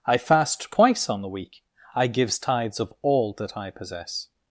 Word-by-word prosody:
I 120 - +4
fast 155 +5 +2
twice 240 +3 +5
on 100 - -3
the 100 - -8
week, 95 -1 -11 0.4
I 125 +1 +3
gives 125 -3 0
tithes 115 -5 -2
of 115 - -5
all 135 -7 +1
that 105 -2 -8
I 100 -2 -8
possess. 90 -2 -9
120 Hz, 185 wpm, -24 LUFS, 100-135 Hz, 0.4 s, twice